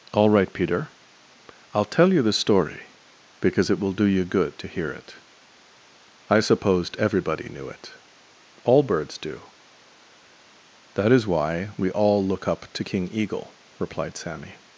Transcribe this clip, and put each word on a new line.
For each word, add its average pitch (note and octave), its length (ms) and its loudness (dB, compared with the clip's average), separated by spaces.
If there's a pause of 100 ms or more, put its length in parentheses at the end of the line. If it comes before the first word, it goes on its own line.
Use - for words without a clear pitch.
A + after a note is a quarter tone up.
(120)
"All G#2+ 160 6
right, G2+ 220 4
Peter. F2+ 380 -2 (840)
I'll G#2 120 0
tell F3+ 280 4
you E3 80 4
the G#2+ 120 2
story, - 640 0 (420)
because F#2 300 0
it F#2+ 100 2
will G2 140 -2
do G#2 120 2
you F#2+ 200 2
good F2 340 -2
to - 80 -12
hear D#2+ 240 -6
it. - 300 -16 (1080)
I G#2+ 100 4
supposed G2 580 0
everybody D#2+ 520 -2
knew C#2+ 180 -12
it. - 280 -16 (680)
All C3+ 200 4
birds E2+ 340 -2
do. C#2 320 -12 (1400)
That G#2 180 2
is A#2+ 160 4
why E2+ 500 -2
we F#2+ 140 -2
all G#2 340 2
look F#2+ 220 -4
up - 260 -4
to - 100 -8
King F#2+ 280 -4
Eagle," - 460 -6 (240)
replied E2 380 -6
Sammy. D#2+ 400 -12 (200)